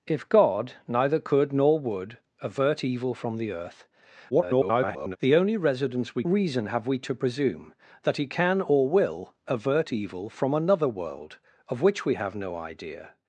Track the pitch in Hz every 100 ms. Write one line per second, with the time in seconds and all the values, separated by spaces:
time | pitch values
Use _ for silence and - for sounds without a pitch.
0 | - 156 - 214 147 98 123 - - 120
1 | 139 151 - 139 147 139 143 156 131 98
2 | 95 - _ _ 117 101 139 151 135 123
3 | 123 120 120 113 110 87 87 - - _
4 | _ - - 143 - 127 131 117 104 -
5 | 95 92 131 156 196 220 156 127 139 123
6 | 113 127 170 202 185 127 107 113 117 131
7 | - 123 131 123 135 78 76 _ _ -
8 | 151 - 139 - 180 190 175 143 131 190
9 | 135 80 92 _ - 113 135 147 160 113
10 | 98 92 107 - 135 151 165 196 143 101
11 | 82 69 78 - _ _ - 127 180 202
12 | 151 98 101 101 98 85 80 82 85 80
13 | 82 _